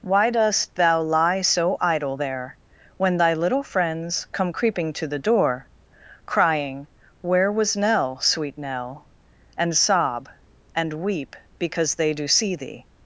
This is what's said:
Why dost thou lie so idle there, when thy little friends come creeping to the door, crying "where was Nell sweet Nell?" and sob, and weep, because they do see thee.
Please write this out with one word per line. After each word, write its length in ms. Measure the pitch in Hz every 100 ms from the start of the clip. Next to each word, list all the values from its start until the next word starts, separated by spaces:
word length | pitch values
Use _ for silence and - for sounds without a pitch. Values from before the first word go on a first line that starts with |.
Why 280 | 180 196 226
dost 460 | 233 214 208 - -
thou 220 | 170 165
lie 380 | 160 160 165 190
so 340 | 180 - 170 -
idle 380 | 175 160 143 135
there, 400 | 139 131 127 - _ - - _
when 200 | 185 175
thy 180 | 170
little 260 | 160 170 269
friends 640 | 277 190 170 160 170 - -
come 200 | - 185
creeping 420 | 165 226 196 160
to 120 | 151
the 140 | 151 143
door, 480 | 202 226 147 127 - - _ - - -
crying 640 | - - 170 156 139 135 143 _ - _
"where 300 | 175 180 196
was 260 | 214 208 202
Nell 400 | 208 214 131 131
sweet 380 | - - 147 147
Nell?" 480 | 139 131 123 143 - - _ - -
and 220 | - 170 160
sob, 500 | - 185 143 120 131 - - - _
and 180 | 165 165
weep, 420 | 151 190 180 135 - - -
because 340 | 170 - 160
they 200 | - 156
do 120 | 151 143
see 280 | - 214
thee. 320 | 175 135 113 - _